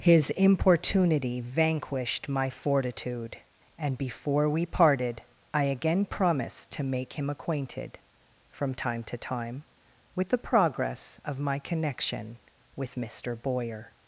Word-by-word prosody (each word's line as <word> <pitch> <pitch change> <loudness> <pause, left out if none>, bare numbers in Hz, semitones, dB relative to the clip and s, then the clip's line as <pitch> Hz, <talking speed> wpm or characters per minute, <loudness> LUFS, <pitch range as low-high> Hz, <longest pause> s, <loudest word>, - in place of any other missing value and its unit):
His 165 -4 +7
importunity 180 -8 +4
vanquished 135 -1 0
my 135 -1 0
fortitude; 125 -4 -2 0.4
and 145 -5 -2
before 145 +3 0
we 160 +3 +1
parted, 140 -9 +3 0.3
I 150 -2 +3
again 160 +8 +1
promised 170 - -1
to 145 - -2
make 130 +2 -4
him 140 0 -2
acquainted, 145 -2 -4 0.5
from 135 -2 -3
time 120 -2 -3
to 120 - -6
time, 120 +4 -6 0.5
with 185 0 -1
the 250 - +3
progress 165 - +1
of 140 -1 -5
my 140 -1 0
connection 140 -8 -2 0.4
with 130 -1 -6
Mister 120 0 -3
Boyer. 115 -2 -4
140 Hz, 125 wpm, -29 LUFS, 125-160 Hz, 0.5 s, His